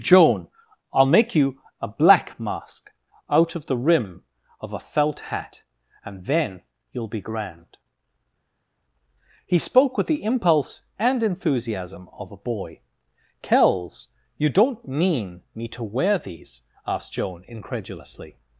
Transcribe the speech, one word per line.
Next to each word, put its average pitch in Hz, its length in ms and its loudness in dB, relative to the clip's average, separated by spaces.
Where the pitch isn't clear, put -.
"Joan, 131 460 6
I'll 135 140 4
make 190 300 4
you 135 240 2
a 117 80 -6
black 160 520 4
mask 104 520 -8
out 165 260 2
of 160 120 -8
the 131 100 -2
rim 120 460 -2
of 104 140 -8
a 98 60 -6
felt 147 400 -2
hat, - 420 -10
and 95 220 -12
then 113 360 -2
you'll 117 160 -6
be 104 140 -6
grand." 92 560 -10
He 175 120 2
spoke 269 380 4
with 196 120 -2
the 170 160 -2
impulse 185 580 0
and 131 240 0
enthusiasm 95 920 -4
of 98 200 -10
a 98 40 -14
boy. 98 440 -6
"Kells, 131 680 0
you 151 120 2
don't 226 380 2
mean 131 560 -2
me 113 140 -6
to 117 160 -8
wear 151 340 -2
these?" 87 440 -12
asked - 280 -6
Joan, 92 340 -6
incredulously. 95 920 -10